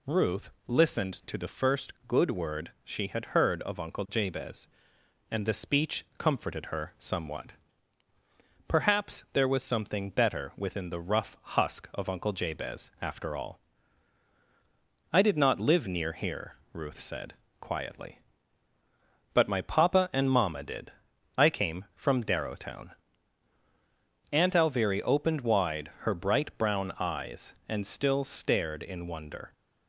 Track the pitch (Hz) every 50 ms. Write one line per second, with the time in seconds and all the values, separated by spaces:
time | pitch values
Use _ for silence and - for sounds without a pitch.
0 | _ 135 151 185 147 95 87 101 - - - _ _ - 120 135 165 156 - -
1 | 98 95 90 - _ - - 98 87 85 - - 131 131 139 139 - - - _
2 | _ - 120 135 175 151 113 90 85 78 76 76 82 - _ _ _ - - -
3 | 101 95 - 117 117 - - 165 143 101 87 85 - - 101 92 82 82 - -
4 | 98 - - 117 104 95 82 80 71 76 - - - _ _ _ _ _ _ _
5 | _ _ _ _ _ _ 113 110 104 110 104 - - - 147 143 156 - - -
6 | - _ _ _ - 160 143 - - 95 80 80 73 - - 80 78 - _ _
7 | - - - 87 80 73 76 - - - - _ _ _ _ _ _ _ _ _
8 | _ _ _ _ _ _ _ _ _ _ _ _ _ - - 156 135 208 202 208
9 | 202 - - - - _ _ 143 135 131 135 131 - - 131 110 104 - - 101
10 | 98 98 - - 120 107 - 71 69 69 - - 98 92 - 101 90 87 87 85
11 | 85 90 104 110 107 - - _ _ - - - 95 - - - - - - -
12 | 95 - 92 87 - 107 98 - 90 82 78 - 65 64 58 - - - _ _
13 | - 80 - - - 80 73 71 60 50 - _ _ _ _ _ _ _ _ _
14 | _ _ _ _ _ _ _ _ _ _ _ _ _ _ _ _ _ _ _ _
15 | _ _ - 175 202 220 180 151 143 135 117 82 104 131 170 170 117 98 90 87
16 | 80 80 82 - - 90 76 - - - - _ _ _ - 85 78 73 - -
17 | - - - - 50 - - _ _ _ _ _ - - 85 76 67 - - -
18 | 50 50 - - _ _ _ _ _ _ _ _ _ _ _ _ _ _ _ _
19 | _ _ _ _ _ _ _ 123 117 - 101 95 90 - - 156 160 180 - -
20 | 185 - - 139 135 135 131 127 107 87 78 71 69 69 64 53 - - - _
21 | _ _ _ _ _ _ _ - 143 160 - - 104 82 80 90 98 _ _ _
22 | - 143 131 127 110 - 92 80 73 65 64 - - - 60 50 50 - - _
23 | _ _ _ _ _ _ _ _ _ _ _ _ _ _ _ _ _ _ _ _
24 | _ _ _ _ _ _ - 151 175 185 180 175 160 156 127 127 110 104 98 98
25 | - 120 135 147 - 165 160 147 120 117 110 98 90 82 78 78 76 - - -
26 | - 113 98 85 - 98 107 135 156 - _ _ 110 107 104 98 98 92 - -
27 | 92 87 80 71 67 60 60 - - - - _ _ - 110 104 98 - - -
28 | - 139 135 139 135 - - - - - 123 101 85 80 78 76 - 80 92 87
29 | 87 85 85 78 78 76 - - - - _ _ _ _ _ _ _